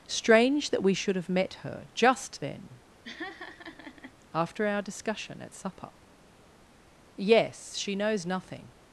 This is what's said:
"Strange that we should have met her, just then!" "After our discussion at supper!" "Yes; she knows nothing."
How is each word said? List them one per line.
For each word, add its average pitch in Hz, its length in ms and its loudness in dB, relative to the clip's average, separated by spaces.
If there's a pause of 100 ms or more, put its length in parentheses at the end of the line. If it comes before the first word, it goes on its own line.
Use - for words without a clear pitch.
"Strange 254 640 6
that - 100 2
we 190 140 6
should 185 200 0
have 180 140 -4
met 185 320 0
her, - 320 -8
just - 480 2
then!" - 440 -10 (1500)
"After 170 340 -2
our 208 140 0
discussion - 640 -8
at 113 120 -14
supper!" - 380 -12 (1300)
"Yes; 190 580 4
she 202 220 -4
knows 202 280 0
nothing." 180 480 -6 (200)